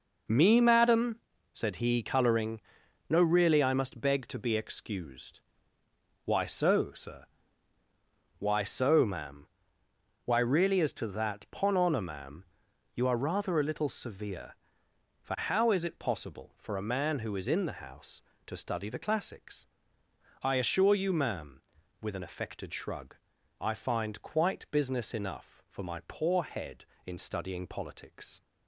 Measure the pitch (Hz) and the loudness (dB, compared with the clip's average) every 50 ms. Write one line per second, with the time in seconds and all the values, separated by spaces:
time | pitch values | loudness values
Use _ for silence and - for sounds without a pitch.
0 | _ _ _ _ _ - 110 123 160 208 226 240 240 233 233 233 240 233 233 226 | _ _ _ _ _ 0 4 6 8 8 8 8 6 6 6 6 6 6 6 4
1 | 240 240 226 - _ _ _ _ _ _ _ - - 107 98 - 120 120 120 120 | 2 -2 -4 -8 _ _ _ _ _ _ _ -2 -2 -2 -2 0 2 2 2 2
2 | 110 - - 131 123 120 113 113 110 113 113 110 _ _ - _ _ _ _ _ | 0 0 0 2 4 4 4 2 0 -2 -4 -8 _ _ -20 _ _ _ _ _
3 | _ _ 147 170 175 160 170 175 175 165 156 151 139 131 131 135 135 - - 117 | _ _ 4 4 6 6 6 6 6 6 6 6 4 4 2 2 0 -2 -4 -2
4 | 107 139 139 139 127 - - 117 101 120 110 107 110 - - - _ - 107 95 | 0 0 0 0 -2 -6 -8 -4 0 0 0 0 0 -2 -6 -6 _ -4 -4 -4
5 | 85 71 65 - - - - - _ _ _ _ _ _ _ _ _ _ _ _ | -4 -8 -12 -14 -16 -18 -20 -20 _ _ _ _ _ _ _ _ _ _ _ _
6 | _ _ _ _ _ - 107 95 92 92 - - 143 170 202 190 117 71 - - | _ _ _ _ _ -2 0 0 0 -2 -2 0 2 2 2 2 0 -2 -6 -10
7 | - - 73 69 69 _ _ _ _ _ _ _ _ _ _ _ _ _ _ _ | -10 -10 -10 -14 -18 _ _ _ _ _ _ _ _ _ _ _ _ _ _ _
8 | _ _ _ _ _ _ _ _ 101 104 104 104 104 - - - 127 135 160 156 | _ _ _ _ _ _ _ _ 0 2 2 2 0 0 0 0 2 4 6 4
9 | 127 104 92 82 76 69 69 71 73 _ _ _ _ _ _ _ _ _ _ _ | 4 4 0 -4 -6 -8 -12 -16 -20 _ _ _ _ _ _ _ _ _ _ _
10 | _ _ _ _ _ - 120 120 120 120 135 165 185 202 196 190 165 143 - - | _ _ _ _ _ 0 2 2 4 4 4 2 4 2 2 2 2 0 0 -4
11 | 120 104 95 107 110 107 101 104 - _ - - - 202 196 185 180 175 151 113 | -6 -4 -2 -2 -2 -2 -4 -8 -12 _ -4 -2 0 2 4 4 4 2 2 0
12 | 92 82 76 71 69 69 71 85 - _ _ _ _ _ _ _ _ _ _ - | -2 -4 -6 -8 -10 -12 -12 -14 -16 _ _ _ _ _ _ _ _ _ _ 0
13 | 123 127 123 117 131 151 180 202 196 196 175 156 143 147 151 - 156 135 - - | 0 0 2 0 0 0 0 -2 -2 0 0 0 0 0 -2 -2 -2 -2 -2 -4
14 | - 123 101 95 104 104 92 65 62 - - _ _ _ _ _ _ _ _ _ | -6 -6 -6 -6 -6 -6 -6 -8 -10 -14 -18 _ _ _ _ _ _ _ _ _
15 | _ _ _ _ _ - 95 - - - 165 208 233 233 202 180 160 170 - _ | _ _ _ _ _ -8 -6 -6 -2 -2 0 2 4 4 2 2 0 -4 -6 _
16 | - 131 110 - - 92 78 - 73 - _ _ - - 104 95 98 110 123 135 | -2 -2 -2 -2 -4 -8 -10 -12 -16 -16 _ _ -8 -4 -4 -2 -2 -2 -2 0
17 | 143 156 156 127 110 110 101 95 92 110 151 202 196 143 - - 76 65 67 73 | 0 0 -2 -2 -2 -2 -4 -2 0 0 0 0 0 -4 -6 -8 -12 -12 -14 -14
18 | - - - - _ _ _ _ _ - 92 85 - - 98 87 95 107 - - | -14 -14 -14 -14 _ _ _ _ _ -8 -8 -8 -4 -4 -4 -4 -4 -6 -8 -6
19 | - - 214 208 - - 101 - _ - - - - _ _ _ _ _ _ _ | -2 -2 -2 -2 -2 -8 -10 -12 _ -14 -14 -14 -16 _ _ _ _ _ _ _
20 | _ _ _ _ _ _ _ _ - 135 135 131 123 - - 190 190 202 202 196 | _ _ _ _ _ _ _ _ -2 0 2 2 0 2 2 4 6 6 6 4
21 | 190 196 185 156 143 120 101 82 73 71 65 69 _ _ _ - _ _ _ _ | 2 0 2 2 2 0 -2 -4 -6 -12 -16 -20 _ _ _ -20 _ _ _ _
22 | 110 107 95 95 92 - - - 110 - - - 98 85 - - - - 90 73 | -6 -4 -4 -4 -6 -8 -6 -8 -8 -8 -6 -12 -10 -8 -8 -8 -6 -6 -6 -6
23 | 67 69 - _ _ _ _ _ _ _ _ _ 90 110 110 - - 135 120 113 | -8 -14 -20 _ _ _ _ _ _ _ _ _ -4 -4 -4 -2 -2 -2 0 0
24 | 110 107 104 - - - - 156 165 185 190 - - _ - 147 143 127 131 123 | 0 -2 -4 -8 -12 -4 0 2 2 2 0 -4 -10 _ 0 0 0 0 -2 -2
25 | 113 - - 107 101 95 78 64 - - - - _ _ _ - 95 87 85 82 | -2 -2 -4 -4 -4 -4 -6 -8 -12 -18 -20 -20 _ _ _ -8 -6 -6 -6 -8
26 | _ - - - 156 170 180 185 160 - - 107 80 69 - - - _ _ _ | _ -14 -6 -2 0 2 2 0 -2 -2 -6 -8 -8 -8 -10 -16 -20 _ _ _
27 | _ - 90 87 - - - 90 82 95 92 87 92 - - 104 87 76 - - | _ -8 -8 -6 -6 -4 -4 -4 -4 -4 -6 -6 -6 -6 -8 -8 -8 -8 -10 -14
28 | - - _ - - - - - _ _ _ _ _ | -18 -18 _ -16 -14 -14 -14 -16 _ _ _ _ _